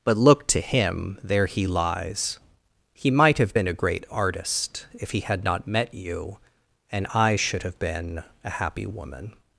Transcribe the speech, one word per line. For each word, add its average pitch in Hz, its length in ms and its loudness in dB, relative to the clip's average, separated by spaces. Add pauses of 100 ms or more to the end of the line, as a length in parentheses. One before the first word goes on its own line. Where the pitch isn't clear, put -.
But 110 140 4
look 135 300 8
to 90 140 2
him 92 600 0
there 101 220 2
he 95 220 0
lies. 87 720 -2 (520)
He - 200 0
might 147 260 6
have 113 180 2
been 101 140 2
a 90 60 -2
great 87 380 -2
artist - 840 -4
if 233 180 -10
he 107 100 0
had 95 220 -4
not 90 240 -2
met 110 280 -2
you 87 440 -8 (540)
and 98 220 -2
I 110 220 4
should - 260 -2
have 92 160 -8
been 85 440 -6 (220)
a 90 60 -6
happy 92 360 -6
woman. 85 460 -12 (260)